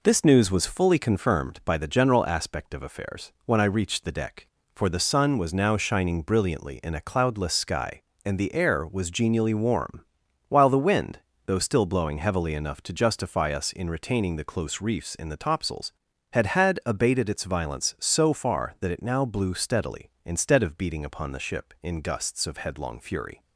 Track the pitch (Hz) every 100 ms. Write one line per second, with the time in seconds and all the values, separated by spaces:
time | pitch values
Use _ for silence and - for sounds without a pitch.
0 | 214 233 160 131 98 180 - - 185 170
1 | - 98 131 87 65 - - 80 76 123
2 | 131 123 - 82 - - - 71 67 -
3 | - - - _ - 113 104 104 98 -
4 | - 76 65 - - _ _ - 98 87
5 | - 143 143 135 82 95 104 107 - 101
6 | 90 85 78 110 95 76 71 64 - 76
7 | - 131 127 107 90 - - 80 60 -
8 | _ _ 101 95 101 160 175 80 80 95
9 | 85 85 113 113 110 107 113 107 - -
10 | _ _ _ _ _ 139 139 135 156 165
11 | 64 - _ _ - 92 - 135 95 92
12 | 78 73 95 92 82 76 76 71 - 85
13 | 117 - 90 90 76 73 - - 87 82
14 | - 123 95 80 73 - 78 - 104 95
15 | - - 82 76 151 160 - - - _
16 | _ _ _ 120 110 185 190 175 - 98
17 | 120 127 107 98 90 90 78 69 - -
18 | - - 156 147 127 73 62 - 92 -
19 | 113 131 131 104 95 87 - 113 69 52
20 | - _ - 85 - 139 92 73 90 78
21 | 73 - 73 67 - 80 - - 85 82
22 | 80 78 - - 87 73 85 73 65 58
23 | - 85 - - _